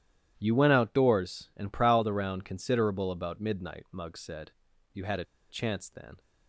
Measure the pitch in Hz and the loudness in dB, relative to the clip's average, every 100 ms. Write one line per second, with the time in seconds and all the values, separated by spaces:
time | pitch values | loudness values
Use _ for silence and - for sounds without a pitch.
0 | _ _ _ _ 104 117 147 135 113 139 | _ _ _ _ 0 4 6 6 4 4
1 | 131 104 87 - - - 101 - 120 117 | 6 4 0 -10 -16 -10 -10 2 4 4
2 | 107 101 98 95 - 92 - 120 107 95 | 2 -2 -2 -6 -8 -10 0 2 2 0
3 | 95 90 87 82 107 98 87 76 - 90 | -4 -4 -6 -4 -4 -4 -6 -12 -14 -10
4 | 82 - - 78 78 _ _ _ _ 98 | -10 -12 -12 -12 -12 _ _ _ _ -10
5 | 95 95 85 _ _ - 117 98 - - | -4 -4 -6 _ _ -6 -4 -4 -8 -16
6 | - 92 _ _ | -18 -20 _ _